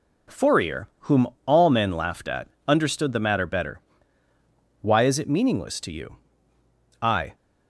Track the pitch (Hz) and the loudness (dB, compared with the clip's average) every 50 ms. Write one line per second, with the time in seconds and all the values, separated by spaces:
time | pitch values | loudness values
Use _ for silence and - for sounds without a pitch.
0 | _ _ _ _ _ - - - 254 294 269 170 95 80 69 65 104 _ _ _ | _ _ _ _ _ -20 -6 0 2 2 4 2 0 -2 -6 -8 -10 _ _ _
1 | - - 147 131 123 - _ _ _ - 143 165 175 165 131 113 104 98 87 80 | -2 2 2 2 2 0 _ _ _ 2 4 6 6 6 4 2 2 0 -2 -4
2 | 82 87 85 - - 71 65 64 55 _ _ _ _ - 147 160 156 139 - - | -4 -6 -6 -8 -8 -8 -8 -8 -10 _ _ _ _ 0 0 0 0 -2 -4 -4
3 | 156 143 117 113 107 107 104 95 92 80 95 92 82 71 62 - _ _ _ _ | -4 -2 -2 -2 0 0 0 0 -2 -2 -4 -4 -4 -6 -10 -16 _ _ _ _
4 | _ _ _ _ _ _ _ _ _ _ _ _ _ _ _ _ - 104 107 110 | _ _ _ _ _ _ _ _ _ _ _ _ _ _ _ _ 0 2 2 4
5 | 120 135 135 147 - - 143 180 247 262 190 104 76 - - - - - 78 76 | 4 2 0 -2 -4 -2 -2 0 0 0 0 -2 -4 -8 -10 -12 -10 -12 -12 -12
6 | 64 - - _ _ _ _ _ _ _ _ _ _ _ _ _ _ _ _ _ | -12 -14 -18 _ _ _ _ _ _ _ _ _ _ _ _ _ _ _ _ _
7 | 117 113 110 90 73 - - _ _ _ _ _ _ | 0 0 0 0 -2 -6 -12 _ _ _ _ _ _